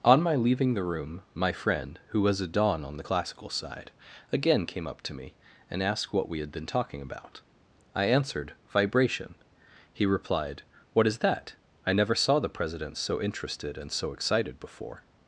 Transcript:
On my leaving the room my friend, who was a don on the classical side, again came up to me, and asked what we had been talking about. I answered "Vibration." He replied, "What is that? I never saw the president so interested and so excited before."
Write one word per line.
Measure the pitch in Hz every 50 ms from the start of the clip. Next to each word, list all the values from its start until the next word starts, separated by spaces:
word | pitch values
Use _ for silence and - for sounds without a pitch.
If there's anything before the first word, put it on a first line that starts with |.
| -
On | 120 127 147
my | 170 170 156
leaving | 131 113 120 127 123 135 127 120
the | 104 90
room | 87 85 80 73 73 80 92 - _ _
my | 80 92 90
friend, | 85 - - 110 90 76 67 71 - - - -
who | - 107
was | 98 101 98 95
a | 95
don | 82 85 101 107 107 87 76 73
on | 71 73
the | 73
classical | 69 - 92 90 87 - - - 104 -
side, | - - 92 71 - - - - _ _ - - - - - _
again | - 139 143 160 156 110 85
came | - - 90 82
up | 73 - -
to | - - 76
me, | 67 65 65 - _ _ - - - - _
and | 90 92
asked | 95 98 107 - - -
what | - 98 - -
we | 85 78
had | 76 73
been | - 80 76
talking | - - 127 120 - - 71
about. | 69 64 60 - - - _ - _ _ _ _ _ _ _ _ _ _ _
I | 95 98
answered | 104 120 143 139 - - 76 69 - - _ _ _
"Vibration." | - 104 101 101 - 127 131 120 - - - - - _ _ _ _ _ - - - - - _
He | _ - 107
replied, | 98 98 90 - - 92 80 76 71 71 - - _ _ - - _
"What | _ 110 110 110
is | 107 -
that? | - 202 151 - - - - _ _ _ _ _ _
I | 95
never | 98 101 107 104 113
saw | - - - 139 151
the | 117 82
president | - - 87 78 82 78 78 71 -
so | - - - - -
interested | 98 104 - - - - - - - 73 71
and | 76 73 73
so | - - - 76
excited | 69 - - - 104 113 110 76 65 -
before." | - - - - 55 58 58 - _ _ _ _ _